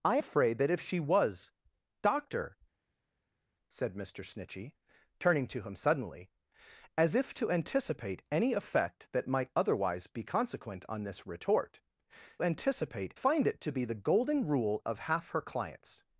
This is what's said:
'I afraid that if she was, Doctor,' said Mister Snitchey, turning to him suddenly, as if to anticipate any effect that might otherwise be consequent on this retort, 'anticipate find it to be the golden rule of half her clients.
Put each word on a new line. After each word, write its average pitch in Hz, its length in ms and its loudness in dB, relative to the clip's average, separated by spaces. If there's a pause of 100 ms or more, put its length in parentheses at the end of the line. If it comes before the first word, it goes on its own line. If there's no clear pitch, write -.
'I 202 140 4
afraid 120 420 4
that 139 140 4
if 175 100 0
she - 180 -2
was, 147 520 2 (500)
Doctor,' 208 560 0 (1120)
said 104 260 -4
Mister 98 280 -8
Snitchey, 98 500 -12 (460)
turning 151 280 4
to 117 140 -6
him 98 120 -8
suddenly, 98 560 -2 (680)
as 165 180 4
if 262 200 2
to 220 140 0
anticipate 165 800 -2
any 214 220 2
effect - 640 0
that 127 160 0
might 131 260 0
otherwise 98 520 2
be 110 160 -8
consequent 117 680 -4
on 107 160 -4
this 101 200 -8
retort, - 540 -2 (600)
'anticipate 170 760 -2
find 277 340 2
it - 140 0
to 156 100 -4
be 123 140 -2
the 110 180 -4
golden 240 440 2
rule 113 360 2
of 113 180 -4
half 160 280 -2
her 160 140 -4
clients. - 600 -8 (140)